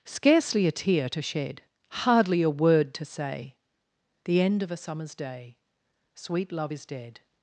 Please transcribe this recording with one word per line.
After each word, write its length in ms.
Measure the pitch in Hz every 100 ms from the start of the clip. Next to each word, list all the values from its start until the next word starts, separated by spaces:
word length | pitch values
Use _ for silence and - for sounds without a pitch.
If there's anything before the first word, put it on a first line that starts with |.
Scarcely 600 | - - 285 330 - 220 175
a 40 |
tear 380 | - 190 170 127
to 120 | 160
shed; 400 | - 156 139 - _ _ _
Hardly 520 | - 247 233 185 175
a 80 | 160
word 440 | 143 160 160 143
to 100 | -
say; 500 | 151 - 143 139 131 _ _ _ _ _ _ _
The 160 | - 175
end 220 | 185 202
of 80 | 185
a 60 | 170
summer's 380 | - 156 156
day; 420 | - 135 127 120 _ _ _ _ _ _
Sweet 360 | - - 175 190
Love 220 | 165 151
is 140 | 151
dead. 360 | - 135 120 113 _ _